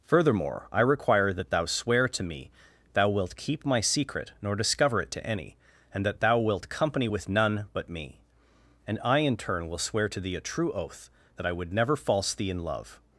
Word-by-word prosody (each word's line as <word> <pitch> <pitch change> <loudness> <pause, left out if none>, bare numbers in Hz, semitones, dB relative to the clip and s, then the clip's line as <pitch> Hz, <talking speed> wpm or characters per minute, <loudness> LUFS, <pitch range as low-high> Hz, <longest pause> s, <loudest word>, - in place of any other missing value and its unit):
Furthermore 150 - +3
I 105 - +3
require 105 -6 +4
that 95 0 -7
thou - - +1
swear 120 +2 +3
to - - -3
me 80 -7 -9 0.4
thou 100 0 +5
wilt 100 -2 -2
keep 150 +2 -5
my 130 -4 +3
secret 140 +8 0
nor 100 0 -2
discover 115 +1 +3
it - - -11
to - - -7
any - - -5 0.4
and 100 +1 -3
that 105 - -1
thou 115 - +5
wilt 110 -4 -1
company 140 -6 0
with 105 -4 -4
none 105 0 +2
but - - -6
me; 80 -6 -11 0.7
and 105 +2 -3
I 135 +5 +5
in 140 -7 +2
turn 85 -3 -4
will 85 +1 -7
swear 105 +3 0
to 105 - -7
thee 95 -1 -5
a - - -5
true - - -2
oath - - -8 0.3
that 90 - -8
I 90 - +1
would 90 0 -7
never 115 +8 +3
false 100 -7 +1
thee 100 -3 -4
in 90 -2 -5
love." 80 - -8
105 Hz, 210 wpm, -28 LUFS, 95-120 Hz, 0.7 s, thou